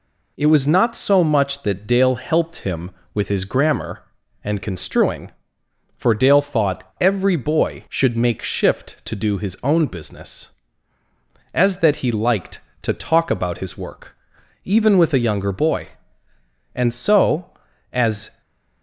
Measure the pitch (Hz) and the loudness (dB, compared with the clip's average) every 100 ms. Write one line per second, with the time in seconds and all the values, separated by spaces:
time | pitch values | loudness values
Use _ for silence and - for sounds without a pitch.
0 | _ _ _ - 151 156 135 175 233 - | _ _ _ -2 2 4 4 2 2 0
1 | - 196 160 147 143 - 101 98 107 120 | 2 2 4 2 0 -2 -4 -4 0 2
2 | 131 123 - 165 165 - 98 82 87 - | 2 0 0 0 0 -6 -6 -4 -8 -12
3 | _ 107 101 101 95 131 156 117 78 95 | _ -4 0 -2 0 0 2 0 -4 -10
4 | _ _ _ _ 104 104 - 92 - 240 | _ _ _ _ -6 -4 -4 -4 -2 0
5 | 160 78 87 _ _ _ _ _ _ _ | 0 -2 -12 _ _ _ _ _ _ _
6 | 123 104 131 143 - 120 101 92 - _ | 0 2 4 4 2 -2 0 -2 -10 _
7 | 180 196 196 165 123 156 90 73 - - | -2 0 0 0 0 0 0 -4 -10 0
8 | 131 117 120 117 - - 190 - - - | 0 2 -2 -2 -6 0 0 0 -10 -16
9 | - 104 107 98 98 - 131 165 160 85 | -10 -4 -2 -2 -4 -4 -2 0 -2 -4
10 | 78 76 80 - - _ _ _ _ _ | -10 -12 -12 -10 -12 _ _ _ _ _
11 | _ _ _ _ _ - 196 180 160 - | _ _ _ _ _ -2 0 2 0 2
12 | 123 110 113 110 - - _ _ - 104 | -2 0 0 -2 -4 -18 _ _ -6 -6
13 | - 165 165 98 90 87 95 - 87 - | 0 0 0 -4 -4 -4 -8 -8 -10 -10
14 | - _ _ _ _ _ - 214 208 190 | -20 _ _ _ _ _ 0 2 4 4
15 | 165 135 117 104 98 95 160 104 80 - | 4 2 2 0 -2 0 0 -2 -6 -20
16 | _ _ _ _ _ _ _ - 123 - | _ _ _ _ _ _ _ -2 -2 0
17 | - 208 110 151 - _ _ _ _ 127 | 2 2 2 0 -6 _ _ _ _ -2
18 | 117 107 - _ _ _ _ _ | 0 0 -6 _ _ _ _ _